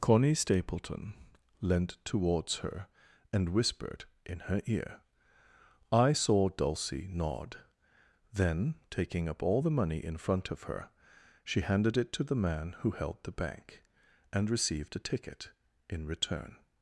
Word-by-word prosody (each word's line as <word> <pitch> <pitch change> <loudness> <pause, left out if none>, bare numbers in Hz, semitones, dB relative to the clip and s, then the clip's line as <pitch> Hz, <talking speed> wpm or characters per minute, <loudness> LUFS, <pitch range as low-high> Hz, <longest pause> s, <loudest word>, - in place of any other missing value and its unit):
Connie 125 +6 +7
Stapleton 95 - 0 0.5
leant 90 -1 +1
towards 85 -6 +1
her - - -7 0.4
and 95 -4 +2
whispered 115 +7 0 0.2
in 90 0 -8
her 95 +3 -1
ear. 105 -7 -3 0.9
I 125 +6 +8
saw 100 -9 +5
Dulcie 95 - -2
nod; 80 -8 -4 0.7
then, 95 - +1
taking 85 -2 -2
up 75 - -6
all 130 - +4
the 165 +3 +2
money 90 - +1
in 80 0 -6
front 95 +2 -1
of - - -8
her, - - -7 0.5
she - - +1
handed 105 +4 +3
it 120 - +1
to 155 - 0
the 140 0 -1
man 85 -5 -1
who - - +1
held - - -6
the - - -8
bank, - - -7 0.5
and 100 +2 +1
received 85 -11 +1
a - - -5
ticket - - -6 0.4
in 80 -2 -6
return. 80 +2 -3
95 Hz, 145 wpm, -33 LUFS, 85-115 Hz, 0.9 s, I